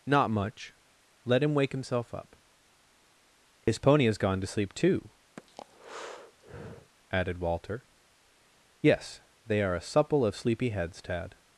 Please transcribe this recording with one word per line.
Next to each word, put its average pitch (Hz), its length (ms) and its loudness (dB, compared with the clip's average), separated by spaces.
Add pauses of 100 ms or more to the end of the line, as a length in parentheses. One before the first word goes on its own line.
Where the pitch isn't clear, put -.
"Not 135 240 4
much. 107 440 -4 (520)
Let 123 180 4
him 151 100 2
wake 139 180 0
himself 123 420 -6
up." - 220 -14 (1300)
"His - 180 0
pony 139 260 6
has 110 120 2
gone 95 240 0
to 95 60 -6
sleep, 101 260 -4
too," - 380 0 (2000)
added 90 280 -2
Walter. 85 460 -6 (960)
"Yes, - 400 2 (240)
they 104 180 2
are 92 120 2
a 82 60 -2
supple 147 440 2
of 101 100 0
sleepy 120 360 -2
heads, 87 300 -6
Tad." 90 340 -8 (220)